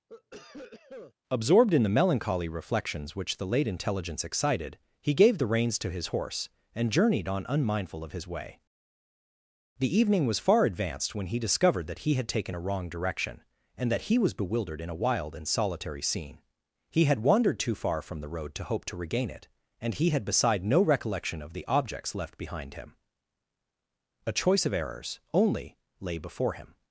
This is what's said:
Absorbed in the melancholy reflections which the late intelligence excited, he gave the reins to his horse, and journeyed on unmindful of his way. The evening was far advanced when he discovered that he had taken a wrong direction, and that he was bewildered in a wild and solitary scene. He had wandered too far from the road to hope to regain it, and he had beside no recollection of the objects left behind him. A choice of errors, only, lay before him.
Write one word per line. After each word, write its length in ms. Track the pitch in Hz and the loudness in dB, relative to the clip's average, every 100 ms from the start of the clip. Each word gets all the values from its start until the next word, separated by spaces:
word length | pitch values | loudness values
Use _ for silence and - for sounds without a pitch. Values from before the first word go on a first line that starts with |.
| _ 226 _ - - 285 247 220 571 262 147 _ _ | _ -20 _ -20 -16 -14 -14 -16 -16 -14 -16 _ _
Absorbed 420 | 127 110 196 247 | -2 6 8 8
in 80 | 156 | 6
the 80 | 104 | 6
melancholy 580 | 113 185 127 - 92 85 | 4 4 2 0 -2 -2
reflections 680 | 82 - 110 - 78 73 98 | -6 -2 -2 -2 -6 -8 -6
which 220 | 92 - | -6 -4
the 100 | 95 | 0
late 180 | 123 131 | 0 0
intelligence 580 | 90 - 98 87 76 | -2 -2 -2 -4 -6
excited, 540 | - - 147 107 73 - _ _ | -6 -2 0 -2 -4 -12 _ _
he 100 | - | -2
gave 280 | 143 220 202 | 6 6 6
the 80 | 113 | 2
reins 280 | 113 120 107 | 2 2 0
to 100 | 95 | -4
his 180 | 90 80 | -4 -4
horse, 420 | 110 71 - - _ _ | -4 -4 -8 -10 _ _
and 180 | 110 117 | -2 2
journeyed 360 | 113 226 143 85 | 4 4 4 0
on 180 | 98 - | -4 0
unmindful 560 | 147 120 107 92 80 | 0 2 0 -2 -8
of 80 | 80 | -6
his 160 | 92 87 | -8 -6
way. 320 | 82 - - _ _ _ _ _ _ _ _ _ _ _ _ | -8 -8 -16 _ _ _ _ _ _ _ _ _ _ _ _
The 180 | 127 196 | 0 2
evening 300 | 214 202 131 | 4 4 2
was 100 | 107 | 2
far 280 | - 226 147 | 4 4 4
advanced 500 | 87 90 69 - | 0 -4 -4 -6
when 140 | 107 90 | -4 -4
he 120 | 117 | -2
discovered 480 | 113 - 180 110 80 | -2 4 4 2 -4
that 120 | 82 | -4
he 160 | 151 131 | 0 0
had 120 | 117 | 0
taken 280 | 113 95 | -4 -4
a 60 | 90 | -4
wrong 280 | 90 98 87 | -2 -2 -4
direction, 560 | 85 92 - - 58 _ _ _ - | -2 -4 -2 -6 -8 _ _ _ -4
and 140 | 120 | 0
that 180 | 117 - | 0 2
he 80 | 240 | 2
was 160 | 185 | 2
bewildered 460 | 90 90 117 87 78 | 0 -2 0 -2 -6
in 100 | 82 | -6
a 60 | 85 | -2
wild 400 | 120 113 78 78 | 0 0 -4 -8
and 100 | 80 | -4
solitary 560 | - 104 85 85 71 | -2 0 -2 -6 -6
scene. 380 | - 95 73 65 _ _ _ _ _ | -4 -4 -8 -14 _ _ _ _ _
He 140 | 160 | 2
had 180 | 147 123 | 4 4
wandered 380 | 117 214 220 123 | 4 4 4 0
too 160 | - 110 | -2 -2
far 260 | 98 80 | -2 -2
from 180 | - 78 | -4 -8
the 80 | 76 | -6
road 280 | 82 73 - | -6 -6 -8
to 80 | |
hope 200 | 85 110 - | -4 -4 -4
to 100 | 90 | -8
regain 340 | 85 117 120 | -4 -2 -2
it, 160 | - - _ _ _ | -8 -18 _ _ _
and 140 | 117 | -6
he 160 | 95 165 | 0 2
had 140 | 143 | 2
beside 400 | 98 - 123 104 | 0 0 2 2
no 180 | 98 147 | 2 2
recollection 580 | 185 143 113 92 - 82 | 4 2 0 -4 -4 -8
of 120 | 76 | -8
the 140 | 85 - | -10 0
objects 500 | 135 120 71 - 98 | 0 0 -8 -8 -6
left 200 | 82 - | -6 -8
behind 380 | 80 85 69 | -8 -8 -8
him. 220 | 69 62 _ _ _ _ _ _ _ _ _ _ _ _ _ - | -12 -14 _ _ _ _ _ _ _ _ _ _ _ _ _ -4
A 60 | |
choice 340 | - 180 196 131 | 0 2 2 2
of 80 | |
errors, 460 | 95 69 58 - - _ | -2 -2 -6 -10 -12 _
only, 440 | 175 220 95 67 _ _ _ | 2 2 0 -6 _ _ _
lay 180 | 92 85 | -6 -4
before 360 | 85 - 127 | -6 -2 -2
him. 200 | 80 57 _ _ | -2 -12 _ _